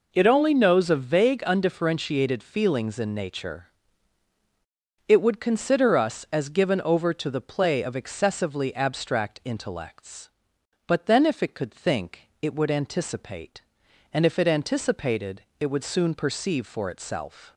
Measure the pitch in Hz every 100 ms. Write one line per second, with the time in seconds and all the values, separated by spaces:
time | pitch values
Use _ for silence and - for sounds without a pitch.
0 | _ 185 190 277 302 277 202 180 175 151
1 | 127 170 233 269 - 185 180 - 165 165
2 | - 143 135 123 - 208 208 135 110 107
3 | 107 104 95 - 90 80 90 _ _ _
4 | _ _ _ _ _ _ _ _ _ _
5 | - 214 220 214 240 226 - 262 254 151
6 | 113 - - 156 143 156 190 190 160 165
7 | 170 165 147 127 - - 180 135 120 127
8 | - - 202 - 165 143 135 117 135 131
9 | - 120 104 - 131 110 - 87 80 -
10 | - - - _ _ _ _ _ - 170
11 | - 233 311 - 170 - 123 _ - 127
12 | 87 - _ _ 156 143 151 147 139 185
13 | - - - 90 80 - _ _ _ _
14 | _ 151 165 - 170 156 - 285 - -
15 | 135 110 98 98 _ _ 147 139 - 190
16 | 170 156 143 - 202 147 107 - 98 85
17 | - 90 73 - -